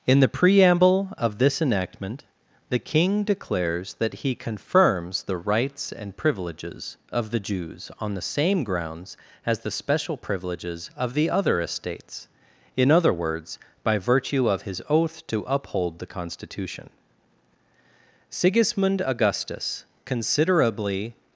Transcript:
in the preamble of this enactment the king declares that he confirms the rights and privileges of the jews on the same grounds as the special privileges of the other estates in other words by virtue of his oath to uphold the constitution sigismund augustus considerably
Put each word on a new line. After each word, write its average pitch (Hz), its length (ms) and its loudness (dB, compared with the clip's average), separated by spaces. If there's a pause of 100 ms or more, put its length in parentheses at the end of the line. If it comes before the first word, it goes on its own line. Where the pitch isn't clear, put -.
in 135 120 6
the 135 80 8
preamble 185 880 4
of 110 200 0
this 135 240 2
enactment 104 600 -2 (460)
the 123 100 0
king 190 440 0
declares 92 720 -2
that 110 200 -2
he 131 180 -4
confirms 107 920 0
the 95 140 -4
rights 107 540 -2
and 98 260 -10
privileges 92 800 -4 (140)
of 110 200 -2
the 113 80 0
jews 95 600 -6
on 104 160 -4
the 95 60 -4
same 170 420 0
grounds 87 520 -4 (300)
as 117 140 0
the 107 120 -6
special 147 460 -2
privileges 90 760 -6
of 127 180 -4
the 151 160 0
other 143 320 2
estates - 680 -8 (480)
in 131 140 4
other 156 240 6
words 82 460 -4 (240)
by 110 140 2
virtue 123 520 2
of 98 140 0
his 95 260 -6
oath 160 380 0
to 107 200 -2
uphold 90 520 -2
the 90 60 -6
constitution - 840 -10 (1400)
sigismund 196 720 2
augustus - 840 -2 (200)
considerably 117 1080 0 (220)